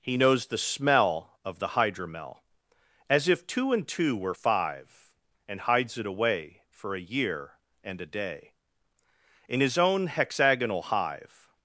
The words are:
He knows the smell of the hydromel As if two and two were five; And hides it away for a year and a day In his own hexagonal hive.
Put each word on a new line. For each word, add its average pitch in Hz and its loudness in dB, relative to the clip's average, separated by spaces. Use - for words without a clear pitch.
He 127 -2
knows 131 6
the 147 -6
smell 117 2
of 90 -8
the 95 -2
hydromel 87 -4
As 147 2
if 175 2
two 262 -2
and 202 -2
two 147 -2
were 92 -4
five; 85 -2
And 101 -10
hides 120 0
it 107 -6
away 95 -4
for 98 -10
a 92 -8
year 90 -6
and 92 -10
a 85 -10
day 87 -10
In 127 0
his 131 2
own 185 2
hexagonal 131 0
hive. - -4